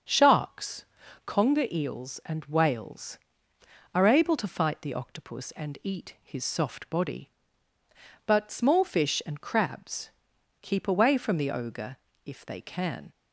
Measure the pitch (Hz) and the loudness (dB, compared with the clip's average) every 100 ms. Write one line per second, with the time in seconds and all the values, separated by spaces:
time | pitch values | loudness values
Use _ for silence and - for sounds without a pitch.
0 | - - 277 170 - - - - _ _ | -4 6 8 8 2 -10 -12 -12 _ _
1 | - - - - 233 294 277 165 143 123 | -20 -16 -2 2 4 2 0 -2 -4 -6
2 | 127 - - 156 143 156 160 117 - - | -10 -12 -6 -8 0 2 4 2 -6 -12
3 | - - _ _ _ _ - - _ 180 | -14 -16 _ _ _ _ -20 -20 _ 4
4 | 196 277 330 311 196 - 160 - 151 135 | 6 6 4 0 -2 0 -2 0 -6 -6
5 | 123 - - 120 - - 151 143 196 185 | -8 -14 -12 -10 -10 -8 -10 -8 -8 -8
6 | - - _ 131 - - 147 - - 165 | -10 -20 _ -6 -4 -2 -2 -4 -4 -2
7 | 170 123 139 _ _ _ _ _ _ _ | -2 -6 -12 _ _ _ _ _ _ _
8 | - - - 214 208 - 247 359 370 175 | -20 -10 2 2 2 0 4 4 4 2
9 | 147 - - 147 - 226 147 123 - - | 0 -2 -6 -10 -2 0 0 -6 -10 -10
10 | - _ _ _ _ _ - 196 - 185 | -12 _ _ _ _ _ -4 -2 0 2
11 | 240 269 - 170 139 131 120 117 110 131 | 2 2 0 -2 -2 -2 -6 -8 -10 -12
12 | _ _ - 135 - 95 - - 180 110 | _ _ -16 -14 -12 -12 -8 -4 -4 -6
13 | 71 _ _ | -12 _ _